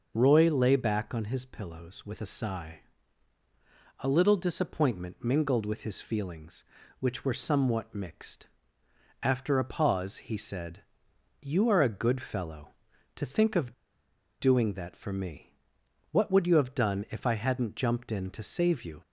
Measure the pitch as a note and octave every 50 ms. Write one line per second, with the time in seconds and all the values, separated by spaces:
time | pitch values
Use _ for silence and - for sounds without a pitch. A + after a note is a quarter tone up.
0 | _ _ _ A2+ B2 C3+ D3 D#3 E3 E3 D#3 C3 B2 B2+ C3+ C3 A#2 A2 G#2 G#2
1 | G#2+ - - A#2 A2 G#2 B2+ B2+ B2+ - - - G#2 F2 E2 E2 E2+ E2 - -
2 | - G2+ G2+ - G#2+ F#2+ - - G#2 F#2+ F#2+ F2+ D#2+ D#2+ E2 - _ _ _ _
3 | _ _ _ _ _ _ _ _ _ _ _ _ _ _ _ _ _ - _ -
4 | - C#3 C#3 D#3+ F3+ G3+ G#3 F3 E3 F3+ - - F3 - - - D#3 C3 G#2 F2
5 | F2+ F2+ F#2 _ - A#2+ C3 D3+ D3+ C#3 C3 A#2 G#2 G#2 G#2+ - - A2+ G2 -
6 | - - A2+ G#2+ G2+ F#2 E2+ D#2+ D#2 D#2 - - - _ _ - - - _ _
7 | C3 B2+ B2+ - - C3+ A#2+ - - - D3+ C#3 C3+ B2+ A2+ A2+ - _ - G2+
8 | G2 E2+ - _ - - - _ - _ _ _ _ _ _ _ _ _ _ _
9 | _ _ _ _ - B2 C3 B2+ - - C#3 C3 C3 C3 - - D#3+ C3 G2+ F#2
10 | F#2 G2 - - - - A2+ G2+ - - G2+ F2+ E2+ E2+ F2 - _ _ _ _
11 | _ _ _ _ _ _ _ _ - C#3 D3 F3+ A3 A#3+ G#3+ F#3 C#3+ A#2+ G#2 F#2
12 | - A#2 C3 B2+ - - - G2+ F2 D#2+ D#2 D2+ D2 - _ _ _ _ _ _
13 | _ _ _ - C#3+ B2 - - A3 A3 A3 F#3 C3+ B2 - _ _ _ _ _
14 | _ _ _ _ _ _ _ _ - C3 B2+ B2+ A#2 G#2+ F#2 F#2+ F2 F2+ - -
15 | - G2+ G2 G2 F#2+ F2 D#2 - - _ _ _ _ _ _ _ _ _ _ _
16 | _ _ - F#3 G#3+ - F#3 G3 E3+ F3 E3+ D#3 C3+ B2+ - - A#2 G#2 G2 G2
17 | G2+ _ - - - B2 A#2 G#2 A2 C3 C3 B2 B2 G#2 G2 - - A#2+ A#2+ A#2+
18 | - - A2+ G2 F#2 F#2 - - G2+ - - - F3 F3 E3+ A#2+ - E2+ D2+ D2+
19 | _ _